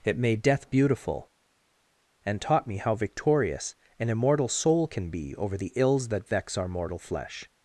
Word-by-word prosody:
It - - +1
made 115 -1 +1
death 140 0 +3
beautiful, 135 -2 +1 0.9
and 100 0 -2
taught 155 +4 +2
me 100 -4 -6
how 110 +2 0
victorious 115 +8 0 0.2
an 115 0 -1
immortal 130 +3 +3
soul 160 +5 +4
can 90 - -6
be 75 -6 -8
over 100 -1 -3
the 95 -2 -7
ills 130 -1 +3
that 105 -4 -3
vex - - -2
our 90 -1 -2
mortal 90 -1 -5
flesh. - - -8
115 Hz, 175 wpm, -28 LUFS, 95-140 Hz, 0.9 s, soul